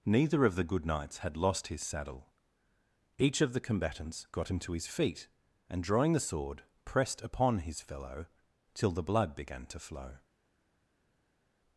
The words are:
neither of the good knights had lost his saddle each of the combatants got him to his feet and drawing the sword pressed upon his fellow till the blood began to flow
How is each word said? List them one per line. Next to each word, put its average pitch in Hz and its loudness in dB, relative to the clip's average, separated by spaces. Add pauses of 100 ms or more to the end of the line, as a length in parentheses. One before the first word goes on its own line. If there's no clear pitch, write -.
neither 143 6
of 92 6
the 92 2
good 87 0
knights 76 -2
had 78 -4
lost 92 2
his 80 -6
saddle 71 -8 (840)
each 135 4
of 131 4
the 127 0
combatants 80 -2
got 85 -4
him 90 0
to 90 -6
his 82 -4
feet - -2 (420)
and 92 -4
drawing 120 4
the 151 2
sword 71 -6 (220)
pressed - 0
upon 123 2
his 76 -6
fellow 69 -10 (480)
till 101 2
the 85 -2
blood 95 2
began 67 -10
to - -12
flow 65 -12 (1600)